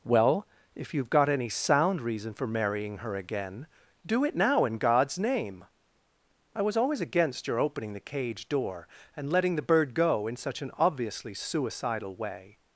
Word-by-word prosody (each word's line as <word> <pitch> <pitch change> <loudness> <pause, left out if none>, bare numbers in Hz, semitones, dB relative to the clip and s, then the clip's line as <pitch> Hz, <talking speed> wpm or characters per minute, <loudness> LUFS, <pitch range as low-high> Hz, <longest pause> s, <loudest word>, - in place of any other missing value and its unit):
"Well, 120 - +4 0.3
if - - -9
you've 130 -5 -2
got 145 -1 +6
any 130 -5 0
sound 155 - +3
reason 115 -2 -4
for 130 +5 -4
marrying 105 -2 -2
her 110 -4 -5
again, 100 - -6 0.4
do 230 +9 +1
it 295 +4 0
now 285 +1 +4
in 115 -2 -4
God's 130 +6 +3
name! 210 - -2 0.9
I - - 0
was 210 +1 0
always 265 +6 +1
against 165 -8 0
your 115 - 0
opening 145 -8 -2
the 100 - -9
cage 120 -4 -6
door 110 -12 -3 0.3
and 145 -1 -6
letting 180 0 +3
the 150 - -4
bird 160 -6 +5
go 165 -10 +2
in 115 - -4
such 135 +1 -5
an 135 - -7
obviously 120 - 0
suicidal 95 0 -3
way. - - -9
130 Hz, 175 wpm, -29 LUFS, 110-165 Hz, 0.9 s, got